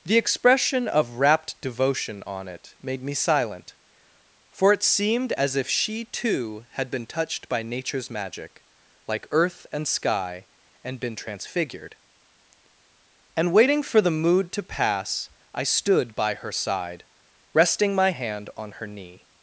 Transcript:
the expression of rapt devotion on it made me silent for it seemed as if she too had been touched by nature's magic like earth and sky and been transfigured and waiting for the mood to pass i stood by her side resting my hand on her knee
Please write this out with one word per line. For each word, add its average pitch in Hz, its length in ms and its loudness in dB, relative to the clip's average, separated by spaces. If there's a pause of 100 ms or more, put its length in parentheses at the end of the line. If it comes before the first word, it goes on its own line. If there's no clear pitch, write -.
the 208 140 2
expression 247 680 4
of 120 300 0
rapt 143 440 4
devotion 123 640 -2
on 95 220 -8
it - 340 -14
made 131 220 -6
me 143 100 -6
silent 127 640 -2 (760)
for 196 240 4
it 202 80 0
seemed 226 520 0
as 135 220 0
if 135 140 0
she 220 360 -2
too 117 640 -4
had 131 180 -4
been 123 160 -4
touched - 440 -6
by 117 140 0
nature's 123 460 -6
magic 95 540 -8 (460)
like 110 240 -2
earth 170 400 2
and 147 160 -4
sky 95 580 -2 (380)
and 131 160 -8
been 117 160 -4
transfigured 104 800 -8 (1400)
and 170 160 2
waiting 262 320 6
for - 180 4
the 175 100 2
mood 170 420 2
to 196 100 -4
pass - 680 -2 (220)
i 135 120 -4
stood 139 500 2
by 107 200 0
her 107 180 -8
side 90 500 -4 (500)
resting 196 400 4
my 190 180 4
hand 110 440 -6
on 107 240 -12
her 110 80 -8
knee 95 400 -14 (160)